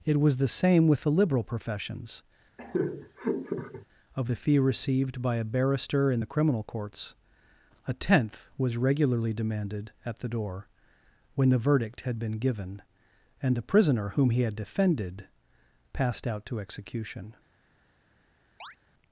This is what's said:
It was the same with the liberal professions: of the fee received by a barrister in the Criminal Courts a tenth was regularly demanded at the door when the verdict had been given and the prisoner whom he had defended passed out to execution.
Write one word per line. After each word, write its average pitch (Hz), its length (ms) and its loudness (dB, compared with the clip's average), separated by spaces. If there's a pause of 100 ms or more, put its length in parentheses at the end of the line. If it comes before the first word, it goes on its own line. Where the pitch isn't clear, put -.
It 147 140 2
was 143 180 4
the 135 100 2
same 170 400 6
with 147 160 4
the 151 80 2
liberal 151 320 2
professions: 107 800 -8 (1900)
of 123 140 -2
the 123 80 -2
fee 147 240 2
received 131 640 0
by 120 160 0
a 113 80 -2
barrister 135 680 0
in 120 80 2
the 113 100 0
Criminal 147 380 0
Courts - 500 -10 (720)
a 127 60 -4
tenth 127 640 2
was 120 220 0
regularly 123 560 2
demanded 107 580 -4 (140)
at 117 140 -8
the 123 100 -6
door 104 360 -6 (680)
when 131 160 4
the 127 80 4
verdict 117 420 0
had 120 180 -4
been 110 200 -4
given 104 420 -4 (600)
and 131 120 2
the 117 80 0
prisoner 127 520 2
whom 131 160 4
he 123 120 2
had 110 120 -2
defended 107 720 -2 (680)
passed 127 360 -4
out 107 180 -6
to 113 140 -6
execution. 104 720 -10 (1800)